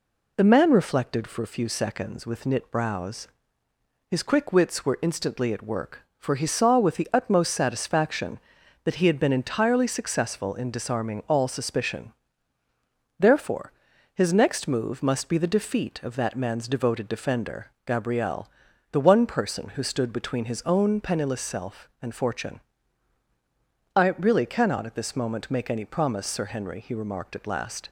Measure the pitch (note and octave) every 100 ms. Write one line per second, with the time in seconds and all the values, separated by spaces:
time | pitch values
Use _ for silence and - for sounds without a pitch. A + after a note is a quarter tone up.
0 | _ _ _ - G3+ A#3+ E4+ A3+ - C3+
1 | A#2+ A#2+ A2 - A2 - A#2 - G#2+ -
2 | - - A2+ A#2 C3+ C3 - A#2 A#2 G2
3 | F#2 A2 - _ _ _ _ _ _ _
4 | _ F3 - D4 D4 F#3 E3 - C#3+ -
5 | E3 - D3 A2+ A#2+ G#2 G#2+ G#2 - -
6 | _ _ - C3 D#3 - A#3 B3 F#3 -
7 | E3 B3+ - F#3 E3+ - C3 A#2 - D#3+
8 | D#3 - F2 - _ _ _ _ - D3+
9 | F3+ C#3+ D3 C3 - - A3+ B3 B3 -
10 | - - A#2 - G2 G2+ B2 A#2 - A#2+
11 | A2+ G#2+ - D3 C3 - - C#3 - D2
12 | A2 _ _ _ _ _ _ _ _ _
13 | _ _ G#3 D4 - A#2 - _ _ _
14 | _ - F3 F#3+ D4 - - B2 A2 -
15 | C3+ C3+ - E3 E3+ G#3 - A#3 C3 -
16 | - A#2 A#2 C3 B2 A#2 A#2 C3 B2 A2+
17 | G2+ A2 - B2 F2+ A1+ - _ - A#2+
18 | A2+ A#2+ G#2 - - _ _ _ _ D3
19 | D3 G#3+ A#3 - G2+ - - - B2+ -
20 | B2 A#2+ - B2 A2+ A#2 E3 F#3 G#3 G#3
21 | - E3 C#3+ B2 - G#2 F2+ - - _
22 | B2 - B2+ - - - _ _ _ _
23 | _ _ _ _ _ _ _ _ _ G3
24 | F#3 F#3+ G3 G3+ A#2+ - A3+ A2+ A2 -
25 | A2 C3+ A#2 A2 - C3 - A2+ G#2 -
26 | D3 G#2 - - G2+ A2+ F#2+ F2 - A2+
27 | G#2+ F#2+ - - - E2+ - - -